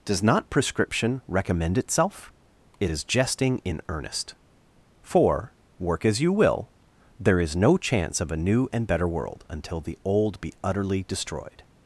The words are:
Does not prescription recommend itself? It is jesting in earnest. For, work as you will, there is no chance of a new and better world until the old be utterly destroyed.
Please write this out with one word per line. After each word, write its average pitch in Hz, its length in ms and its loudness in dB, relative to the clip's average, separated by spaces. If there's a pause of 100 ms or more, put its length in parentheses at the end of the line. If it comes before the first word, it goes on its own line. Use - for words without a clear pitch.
Does 98 200 -2
not 113 260 4
prescription 127 760 0
recommend 90 500 0
itself? - 560 -2 (460)
It 92 120 0
is 78 140 -4
jesting 127 640 0
in 85 240 -4
earnest. - 460 -8 (680)
For, 101 520 0 (220)
work 87 280 -2
as 110 160 2
you 170 100 2
will, 175 400 2 (480)
there 98 200 4
is 80 160 0
no 123 240 6
chance 87 420 -2
of 80 100 -4
a 80 60 -2
new 104 340 0
and 117 160 -2
better 87 200 0
world 69 420 -4
until 80 320 -8
the - 240 -8
old 104 340 0
be 78 140 -8 (100)
utterly 98 400 -2
destroyed. - 600 -8 (220)